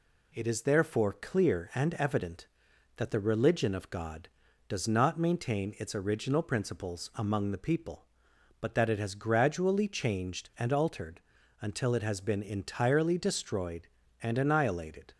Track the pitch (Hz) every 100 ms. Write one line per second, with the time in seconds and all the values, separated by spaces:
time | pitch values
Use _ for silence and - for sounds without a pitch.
0 | _ _ _ - 113 110 - 151 156 120
1 | 101 - - 185 170 87 85 120 139 -
2 | 143 127 87 85 - _ _ _ _ -
3 | 117 113 101 110 139 175 113 95 - 92
4 | 82 80 - _ _ _ _ 98 113 110
5 | 139 160 165 175 - 104 98 - 107 104
6 | 98 110 - 143 160 117 98 87 92 87
7 | - - 104 107 101 95 - 165 - -
8 | _ _ _ _ _ _ 113 - 113 104
9 | 104 98 110 113 139 151 185 196 208 -
10 | 127 95 92 - - - 120 139 160 -
11 | 82 82 _ _ _ _ 107 - 123 120
12 | 107 98 98 101 101 101 92 - 123 147
13 | 165 175 - - - 104 87 85 - _
14 | _ _ 113 117 139 156 131 87 78 -
15 | -